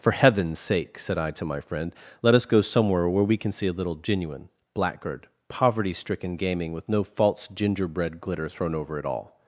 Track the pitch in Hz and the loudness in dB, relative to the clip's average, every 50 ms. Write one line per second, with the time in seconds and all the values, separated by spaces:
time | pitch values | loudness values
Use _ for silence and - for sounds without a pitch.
0 | - 117 101 - - 135 110 98 90 82 80 - - - 104 87 76 - - - | 2 2 4 6 6 6 6 6 -2 -2 -4 -6 -2 0 0 0 0 -4 -12 -14
1 | - - 95 82 80 80 78 - 90 78 71 71 - _ 87 76 82 85 - - | -6 -4 -4 -2 -2 -4 -4 -6 -6 -6 -6 -6 -6 _ -6 -6 -6 -6 -8 -12
2 | - - - _ - 117 117 123 - - 117 107 98 - - 120 110 101 95 87 | -20 -20 -12 _ 4 6 6 6 4 6 4 4 4 4 2 2 4 4 2 2
3 | 87 87 90 101 101 101 110 107 - 104 95 - 104 95 85 90 90 87 82 78 | 2 2 2 2 2 2 0 0 -2 -6 -4 -2 -4 -4 -2 -2 -4 -4 -6 -6
4 | - - 104 95 87 78 71 67 71 - _ _ _ _ _ 101 92 90 - - | -2 -2 -2 -2 -2 -6 -8 -12 -14 -20 _ _ _ _ _ -2 -2 -2 -4 -6
5 | - 82 69 69 - _ _ _ _ _ - - 131 123 110 110 101 95 87 - | -8 -8 -8 -8 -12 _ _ _ _ _ -2 2 2 2 2 2 -2 -2 -4 -4
6 | - - 101 - - 90 90 80 98 92 90 85 85 82 82 82 - - 107 104 | -4 -6 -6 -4 -4 -8 -4 -2 -2 -2 0 -2 -4 -4 -6 -8 -4 0 0 0
7 | 98 - _ - 107 104 92 - - - 95 - 107 104 98 92 95 85 76 90 | 0 -2 _ 2 2 2 2 0 -12 -14 -6 -2 0 0 0 0 -2 -4 -2 -2
8 | 85 82 80 82 - 98 87 76 80 76 - - 90 82 80 78 73 73 78 73 | -4 -4 -4 -8 -6 -6 -4 -4 -4 -8 -4 -4 -4 -2 -2 -4 -4 -6 -8 -6
9 | 71 69 64 55 52 - _ _ _ | -4 -4 -6 -6 -8 -12 _ _ _